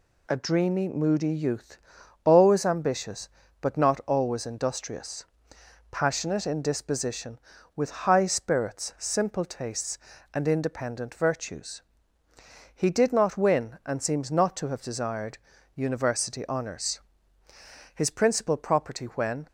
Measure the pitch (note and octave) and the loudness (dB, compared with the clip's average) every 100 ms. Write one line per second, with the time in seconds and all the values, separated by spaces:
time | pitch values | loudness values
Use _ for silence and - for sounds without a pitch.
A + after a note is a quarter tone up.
0 | _ _ - C#3+ - E3+ F3+ F#3 F#3+ - | _ _ -6 -6 0 0 2 0 -2 0
1 | D#3 D#3 D#3 D#3 D3 A#2 - - _ - | 2 2 0 -2 -2 -2 -8 -20 _ -20
2 | - _ D#3+ E3+ F#3+ G3 F#3+ E3+ D3+ C3 | -20 _ 8 10 10 6 2 0 -2 -4
3 | - F#2+ - _ _ _ C3+ D3+ C#3+ C3+ | -8 -12 -14 _ _ _ -4 4 2 2
4 | - C#3 B2 A#2 A#2 A#2 B2+ B2+ - A2 | 0 0 0 -2 -6 -2 -2 -2 -10 -12
5 | - - - _ _ - - - _ - | -12 -16 -18 _ _ -20 -20 -20 _ 0
6 | C#3+ - E3 G3+ E3 D3+ D3 C#3+ - C#3 | 0 0 -4 -4 -2 -2 -2 -4 -4 -4
7 | B2+ - A#2+ A#2 _ - - - D3 - | -4 -6 -12 -16 _ -20 -16 -6 -6 -2
8 | - F#3 F#3+ - - C#3+ G#2+ - - - | 4 4 4 -2 0 0 0 -6 -12 -10
9 | - - G#3+ G3 E3+ - A#2+ G#2+ - - | -4 -2 -2 -4 -6 -8 -8 -6 -8 -10
10 | - - _ C#3+ D3 D#3 D#3 - B2 A#2 | -16 -20 _ -2 0 0 -2 -4 -8 -6
11 | A#2 - E3 D#3+ - D#2+ - - _ _ | -10 0 0 0 -8 -12 -14 -18 _ _
12 | _ _ _ - - - - _ - F#3 | _ _ _ -20 -20 -20 -20 _ 0 4
13 | B3 A#3 G3+ - G3 D#3 A2+ C3 - C3+ | 4 4 2 2 4 4 0 -12 -6 -4
14 | - D3+ C3 D#3+ F#3 - C#3+ C3 - A#2 | -2 -2 0 2 2 0 -6 -6 -8 -6
15 | A#2 A2 A2 - _ _ _ - C3 B2 | -4 -6 -8 -12 _ _ _ -6 -4 0
16 | B2+ A2+ - B2+ - C3 A#2 E2+ - - | 0 0 -4 -8 -6 -6 -6 -8 -8 -8
17 | _ _ _ _ _ - - - - - | _ _ _ _ _ -20 -20 -20 -20 -4
18 | D3+ - A3 A3 - D3 - D#3 - - | -4 2 2 2 -2 -4 2 0 0 -12
19 | A#2+ - A2+ B2 D3+ | -8 -4 -4 -4 -8